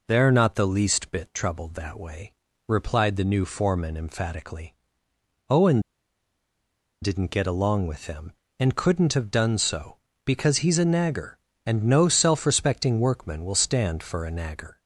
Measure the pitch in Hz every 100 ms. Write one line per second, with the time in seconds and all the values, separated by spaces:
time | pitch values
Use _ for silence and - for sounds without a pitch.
0 | - 117 135 127 113 - 98 95 101 -
1 | - 90 - - 98 80 82 82 82 85
2 | 82 78 98 _ _ _ - 107 - 120
3 | 107 98 95 101 90 - 101 90 80 80
4 | 82 - 85 80 - 87 82 _ _ _
5 | _ _ _ _ _ 143 190 123 - _
6 | _ _ _ _ _ _ _ _ _ _
7 | 101 92 92 101 92 90 98 104 87 76
8 | - 78 82 _ _ _ 131 - 180 180
9 | 165 139 107 117 113 110 - 80 - -
10 | _ _ - 131 151 139 165 170 170 170
11 | 170 123 - - _ _ - 113 110 139
12 | 175 - 170 156 147 - 147 127 131 113
13 | 123 123 95 78 87 98 - 131 98 82
14 | - 87 82 82 80 80 82 -